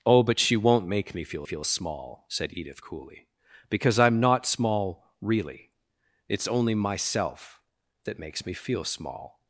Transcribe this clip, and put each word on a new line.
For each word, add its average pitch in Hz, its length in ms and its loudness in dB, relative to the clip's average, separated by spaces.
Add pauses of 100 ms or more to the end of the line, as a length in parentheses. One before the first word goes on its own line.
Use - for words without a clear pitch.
"Oh, 123 180 8
but 117 160 0
she - 180 2
won't 110 300 4
make 98 260 -4
me 85 100 -8
feel 76 220 -8
feel 76 220 -8
small," 71 640 -8
said - 260 -6
Edith 73 280 -12
coolly, - 480 -16 (400)
"because 110 320 2
I'm 120 180 6
not 123 280 4
small 104 580 -2 (160)
really. 98 520 -4 (540)
It's - 220 -4
only 117 260 2
myself 101 880 -4 (440)
that - 140 -8
makes - 280 -12
me 90 80 -6
feel 95 320 -6
small." - 640 -12